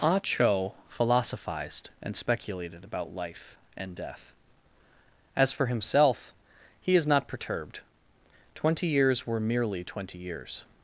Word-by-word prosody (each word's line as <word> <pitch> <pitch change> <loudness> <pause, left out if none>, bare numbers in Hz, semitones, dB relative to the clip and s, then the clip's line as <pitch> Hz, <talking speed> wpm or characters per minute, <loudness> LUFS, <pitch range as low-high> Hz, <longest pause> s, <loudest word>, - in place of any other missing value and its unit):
Ah 165 +5 +5
Cho 100 - +2 0.2
philosophized 120 0 0
and - - -6
speculated 90 -3 -2
about 95 -3 -7
life 90 -2 -9 0.2
and 95 -2 -8
death. - - -11 1.0
As 135 0 +5
for 135 - 0
himself, 125 +2 +4 0.5
he 185 0 +4
is 165 -4 +4
not 145 -2 +4
perturbed. - - -6 0.7
Twenty 160 +3 +1
years 135 -5 +3
were 115 -1 -1
merely 110 -5 -1
twenty 95 -2 -7
years. 90 -1 -6
120 Hz, 120 wpm, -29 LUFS, 95-140 Hz, 1.0 s, Ah